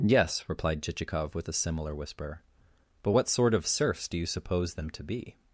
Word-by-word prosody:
"Yes," - - +5
replied 80 -2 -1
Chichikov 75 0 -4
with 85 - -5
a 80 - -5
similar 80 -2 0
whisper, 75 0 -9 0.6
"but 100 - +3
what 125 +5 +5
sort 120 -2 +5
of 90 -9 +2
serfs - - +2
do 85 - -4
you 85 - -2
suppose 90 -1 -2
them 80 0 -6
to - - -11
be? - - -7
85 Hz, 195 wpm, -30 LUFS, 75-90 Hz, 0.6 s, Yes